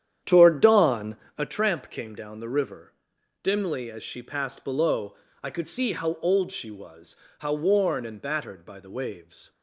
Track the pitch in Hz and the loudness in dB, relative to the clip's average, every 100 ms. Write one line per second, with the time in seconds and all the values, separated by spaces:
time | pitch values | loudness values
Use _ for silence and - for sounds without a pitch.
0 | _ _ - 180 170 147 220 220 156 113 | _ _ 4 8 8 8 6 8 6 2
1 | 107 110 - - 143 - 214 175 - - | -4 -10 -16 -8 -6 -2 -2 -2 -8 -10
2 | 110 110 107 110 117 139 120 90 82 _ | -10 -10 -12 -10 -2 -2 -2 -8 -18 _
3 | _ _ _ _ 185 208 196 139 120 110 | _ _ _ _ -2 -2 -2 -4 -6 -10
4 | - 127 120 143 135 - - 135 160 123 | -10 -12 -8 -6 -4 -6 -4 0 0 0
5 | 104 - _ _ 139 170 156 247 254 156 | -4 -12 _ _ -8 -6 -4 -2 -2 0
6 | 160 170 175 196 175 - 113 101 90 82 | -4 -2 2 2 0 -6 -8 -12 -14 -16
7 | 82 - - _ 147 151 170 202 185 139 | -16 -18 -20 _ -4 0 2 2 2 -2
8 | 117 107 139 151 117 92 90 98 95 117 | -6 -8 -6 -6 -6 -14 -14 -16 -10 -6
9 | 127 92 80 - - _ | -6 -8 -14 -18 -18 _